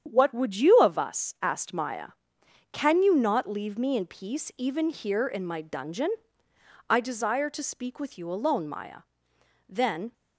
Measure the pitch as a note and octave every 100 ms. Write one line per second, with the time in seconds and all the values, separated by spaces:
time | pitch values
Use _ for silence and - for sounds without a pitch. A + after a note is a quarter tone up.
0 | - A#3 C4+ A#3 B3+ F#3+ D4 A#4 A3 D#3
1 | C3+ - - - F3+ D#3 - F3 D3 F2
2 | - _ _ _ _ _ _ - D4 E4+
3 | G4 D#4+ A3 A3+ F#3+ G#3 G#3 G3+ C4 B3+
4 | F3 - F#3+ D4 - - B3+ C#4 D#4+ D4
5 | G#3 G3+ C4+ G3 F3+ E3 D#3+ C#3+ C#3+ E3+
6 | D#4+ A4+ _ _ _ _ _ - _ A#3
7 | A#3+ A3 A3 B3+ D4 D4 C#4+ - B3 -
8 | C#4 - E3+ F#3 C#4+ B3+ D3+ - F2+ -
9 | _ _ _ _ _ _ _ F#3+ A#3+ D#3+
10 | A3+ _ _